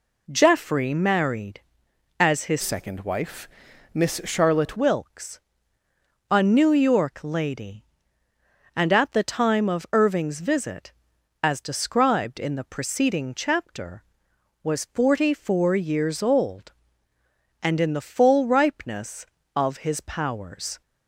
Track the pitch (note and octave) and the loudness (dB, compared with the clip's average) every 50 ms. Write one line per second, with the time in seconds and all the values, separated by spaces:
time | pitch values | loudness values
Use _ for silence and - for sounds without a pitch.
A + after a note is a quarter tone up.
0 | _ _ _ _ _ - C#3+ - D4 D#4+ E4+ - - - D#3 C#3+ C3 B2+ C#3+ D#3+ | _ _ _ _ _ -6 2 4 6 6 6 4 0 -2 -2 -2 0 0 -2 0
1 | F#3 G3 G3 F3+ D#3 C3+ B2 A2 G#2 G2+ G2+ - _ _ _ _ _ _ _ _ | 0 2 2 2 0 -2 -2 -4 -8 -12 -14 -16 _ _ _ _ _ _ _ _
2 | _ _ _ _ F3+ D#3+ D#3 - - - D#3 D3 - - - F#2 - G2+ F#2+ F#2+ | _ _ _ _ 4 4 4 0 0 -2 -2 -2 -2 -4 -6 -6 -6 -10 -10 -8
3 | G2 G2 F#2 G#2+ D#3 - - - - - - - - - - - - _ _ D#3+ | -6 -4 -4 -4 -4 -6 -10 -18 -18 -20 -20 -20 -20 -20 -20 -20 -20 _ _ 0
4 | E3+ D#3+ - - - - - - E3 D#3+ D#3 D#3 D3+ - - G#3 C#4 C#4+ G3 A#2+ | 0 0 0 -6 -8 -6 0 2 2 4 4 2 0 -2 -2 0 0 0 0 0
5 | - _ _ - - - - _ _ _ _ _ _ _ _ _ _ _ _ _ | -4 _ _ -18 -16 -16 -18 _ _ _ _ _ _ _ _ _ _ _ _ _
6 | _ _ _ _ _ _ G3 G3+ G3 G3 G#3+ C4+ D#4 D#4 D4+ C#4+ C4+ C4+ B3+ G#3 | _ _ _ _ _ _ 2 2 4 4 6 6 6 6 4 4 4 4 4 2
7 | D#3+ C3+ _ - - D3+ D#3 E3 D#3 D3 C3 B2 A2 G2 G2 G#2+ _ _ _ _ | 2 0 _ -10 -8 -6 -4 -2 -2 -4 -6 -8 -10 -14 -14 -16 _ _ _ _
8 | _ _ _ _ _ _ _ _ _ _ _ _ _ _ _ D#3+ E3+ E3 F#3 G#3+ | _ _ _ _ _ _ _ _ _ _ _ _ _ _ _ -2 2 4 4 4
9 | C#4 - - A3 G3+ - - - A#3+ A3+ A3 G#3+ G#3+ G3 F3 F3 - _ - A3 | 2 2 0 0 0 0 -2 0 2 2 2 2 0 0 -2 -4 -4 _ 2 2
10 | G#3+ G#3 F#3 F3+ D#3+ D3+ D3 D3 E3+ C4+ D#4 C#4+ - - F#2+ - _ - _ _ | 4 4 2 0 -2 -4 -6 -6 -2 -2 -2 -2 -2 -6 -10 -12 _ -20 _ _
11 | _ _ _ _ _ _ _ _ - D#3 C#3+ - _ - C#3 - - - - A#3 | _ _ _ _ _ _ _ _ 0 0 0 -2 _ -8 -6 -6 -8 -2 2 2
12 | C4 C4+ A#3 D#3+ G#2 F#2 - - C#3 C#3+ C#3+ C3+ B2+ _ - - C3+ - - - | 4 4 2 0 -2 -4 -6 -6 -6 -4 -4 -6 -8 _ -8 -8 -8 -6 -2 -2
13 | C4+ C4 G3+ D#3 C3+ B2+ B2+ - - C#4+ D4+ F4 - _ _ - F#2 F2 F2+ A2 | 0 0 0 -2 -6 -6 -8 -6 -2 -2 -2 -2 -4 _ _ -12 -12 -12 -12 -16
14 | _ _ _ _ _ _ _ _ _ _ _ _ _ D#3 D#3 D3 - _ _ - | _ _ _ _ _ _ _ _ _ _ _ _ _ -4 -4 -4 -6 _ _ 2
15 | A#3+ C4 C#4 - D4+ D4 D4 _ _ - G3 F3 F3 F3 F#3 G3 F3+ D#3 D3+ D3+ | 2 2 4 2 2 0 -2 _ _ -2 0 2 2 2 0 0 -2 -2 -2 -2
16 | D3+ D#3+ D#3 - G#3 A#3 C#4 C#4 F3 G#2+ F#2 F#2+ - - _ _ _ _ _ _ | -2 -2 -4 -4 0 2 2 2 0 -2 -8 -14 -20 -20 _ _ _ _ _ _
17 | _ _ _ _ _ _ _ _ _ _ _ _ - E3 E3 D#3 E3+ D#3 D3+ D3 | _ _ _ _ _ _ _ _ _ _ _ _ -2 -2 0 2 0 0 -2 -4
18 | - - - - B3 B3+ C4+ C#4 C4+ A#3 B3+ C4+ D4 D4+ - - - - G#3+ G3+ | -6 -8 2 4 4 6 6 4 2 2 2 2 2 2 -2 -6 -10 -8 -8 -8
19 | G#2+ - - - - _ _ _ _ _ _ C#3+ C#3 C3+ C3+ - - D#3+ D3+ - | -8 -10 -14 -16 -18 _ _ _ _ _ _ 0 0 0 -2 -4 -6 -6 -6 -6
20 | _ - - E3 D3+ C3+ A#2+ G#2+ G2 F2 F#2+ - - - - - _ _ _ _ | _ -10 -6 -4 -4 -4 -4 -6 -10 -14 -14 -12 -12 -12 -12 -14 _ _ _ _
21 | _ | _